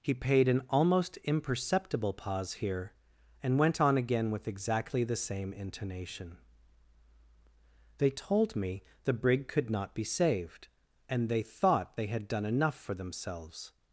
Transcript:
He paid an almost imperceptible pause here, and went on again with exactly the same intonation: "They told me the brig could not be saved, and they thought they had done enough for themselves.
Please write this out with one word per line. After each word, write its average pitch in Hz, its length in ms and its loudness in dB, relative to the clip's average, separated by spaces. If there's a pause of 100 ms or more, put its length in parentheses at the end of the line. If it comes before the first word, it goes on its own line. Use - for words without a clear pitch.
He 143 140 0
paid 131 320 4
an 127 220 4
almost 175 540 4
imperceptible 139 880 0
pause 95 400 -4
here, 95 400 -4 (500)
and 131 160 2
went 156 200 4
on 139 180 6
again 113 340 0
with 107 160 -4
exactly 113 560 -2
the 117 120 0
same 98 380 -6
intonation: 92 840 -8 (1600)
"They 139 100 4
told 208 460 0
me 95 280 -4 (200)
the 135 100 2
brig 127 340 2
could 127 220 -2
not 98 240 -2
be 110 100 -4
saved, 107 640 -2 (400)
and 120 220 -2
they 113 140 0
thought 143 540 0
they 110 120 -4
had 104 220 -6
done 104 160 -2
enough 139 340 0
for - 160 -6
themselves. 87 800 -10 (200)